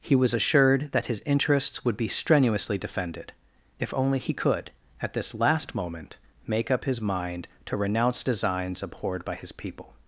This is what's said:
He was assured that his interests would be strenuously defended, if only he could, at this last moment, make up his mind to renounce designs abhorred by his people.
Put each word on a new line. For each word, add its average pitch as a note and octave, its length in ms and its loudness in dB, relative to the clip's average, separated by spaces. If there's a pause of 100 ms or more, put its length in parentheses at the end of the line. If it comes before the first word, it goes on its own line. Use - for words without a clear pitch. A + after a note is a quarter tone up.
He - 140 4
was B2+ 180 4
assured C3+ 580 4
that - 140 0
his A2 200 -2
interests C#3+ 600 0
would A2+ 100 2
be A2+ 120 -2
strenuously A2+ 720 2
defended, F2 560 -6 (460)
if - 140 -4
only C3+ 260 0
he C#3+ 140 -4
could, A2 380 -2 (300)
at A#2 120 -4
this - 200 -2
last B2+ 420 2
moment, F2 420 -6 (300)
make A2+ 240 0
up B2+ 140 0
his B2+ 140 -2
mind F2+ 480 -2 (180)
to B2 120 -4
renounce A2 460 2
designs F#2 640 -2
abhorred F#2 420 -6
by F2+ 100 -4
his - 180 -8
people. - 420 -12 (140)